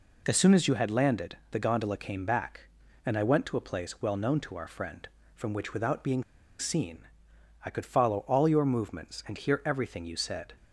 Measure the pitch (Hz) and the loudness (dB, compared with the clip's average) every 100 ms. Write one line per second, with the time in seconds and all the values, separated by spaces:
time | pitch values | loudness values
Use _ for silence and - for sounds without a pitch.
0 | _ - - 113 185 190 147 120 107 110 | _ -6 -2 6 8 8 4 2 2 4
1 | 139 110 87 - - 113 113 117 107 98 | 2 2 -4 -12 -6 -2 0 0 0 -4
2 | - 98 95 117 78 - - - - - | -6 -6 0 0 -2 -14 -20 -20 -20 -8
3 | - 107 107 143 - 120 - 95 87 - | -4 0 4 2 2 -6 -4 -8 -8 -4
4 | 110 101 110 151 - 90 82 - 90 82 | -2 0 0 -2 -2 -12 -12 -8 -10 -10
5 | - _ - - 113 104 - 110 117 156 | -18 _ -20 -8 -6 -4 -6 -4 -2 -2
6 | 139 131 - - - - - 170 90 80 | -2 -2 -4 -14 -20 -10 -2 -2 -2 -10
7 | - - - - - - - - - 135 | -20 -20 -20 -20 -20 -14 -8 -8 0 2
8 | 120 101 - 131 160 151 139 120 101 82 | 4 2 2 2 4 4 2 0 -2 -8
9 | 82 - - 104 - 143 156 135 117 90 | -12 -16 -12 -6 0 0 0 -4 -4 -6
10 | 85 82 - 90 85 - - | -10 -8 -6 -8 -10 -20 -20